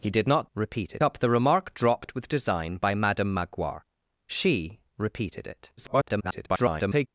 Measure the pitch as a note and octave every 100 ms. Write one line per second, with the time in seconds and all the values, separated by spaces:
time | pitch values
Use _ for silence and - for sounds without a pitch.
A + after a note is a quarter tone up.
0 | G#2+ A2 G#2+ D3 - - G#2+ - F2+ -
1 | D3 - A#2+ A#2+ C3 F3+ - - A#2+ A#2
2 | - B2+ - D3 - F2 E2 F2+ G2+ G2+
3 | G#2 G2+ G2+ F#2+ F2 - D#2 D#2 _ _
4 | _ _ _ - F#3+ A#2+ D#2+ G#2 _ -
5 | G#2+ - G#2 - - - - - - -
6 | - G#2 F#2+ - - F#2 A#2+ D#2 G2 C#3+
7 | B2+